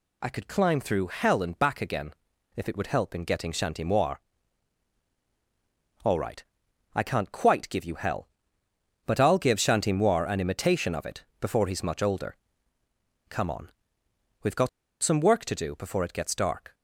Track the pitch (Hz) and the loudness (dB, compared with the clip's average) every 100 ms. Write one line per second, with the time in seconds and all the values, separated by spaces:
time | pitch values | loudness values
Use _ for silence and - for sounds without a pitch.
0 | _ _ 123 - - - 185 151 - 101 | _ _ -8 -8 -4 2 2 2 0 0
1 | 92 - 226 135 87 87 143 - 95 80 | 0 0 2 2 0 0 0 0 -6 -4
2 | 76 - _ _ _ - 110 101 98 135 | -6 -14 _ _ _ -8 -6 -6 -2 -2
3 | 95 87 85 87 85 - 90 - 82 104 | -2 -6 -4 -4 -4 -4 -4 -4 0 2
4 | 78 69 _ _ _ _ _ _ _ _ | 0 -4 _ _ _ _ _ _ _ _
5 | _ _ _ _ _ _ _ _ _ _ | _ _ _ _ _ _ _ _ _ _
6 | 113 85 58 53 _ _ _ _ _ 113 | 0 0 -2 -10 _ _ _ _ _ -4
7 | 110 123 95 - 233 151 - 92 85 78 | 0 -2 -2 2 4 4 0 -6 -6 -4
8 | 95 55 - _ _ _ _ _ _ _ | -4 -4 -8 _ _ _ _ _ _ _
9 | - 117 139 185 135 104 - 110 104 95 | -2 4 4 6 2 2 2 2 2 2
10 | 107 85 87 98 90 92 175 175 92 80 | 4 4 0 0 0 0 0 0 -2 -4
11 | - - _ _ - 117 95 92 90 78 | -8 -14 _ _ -2 0 0 -2 -4 -2
12 | 104 95 - - _ _ _ _ _ _ | -2 -2 -6 -12 _ _ _ _ _ _
13 | _ _ _ - 90 60 - _ _ _ | _ _ _ -4 -4 -4 -12 _ _ _
14 | _ _ _ _ 107 - 127 _ _ _ | _ _ _ _ -4 0 -2 _ _ _
15 | - 156 170 233 - 101 78 73 101 101 | 0 4 4 2 0 -4 -4 -8 -4 -2
16 | 87 - 82 - 92 - - _ | -2 -4 -6 -2 -2 -2 -12 _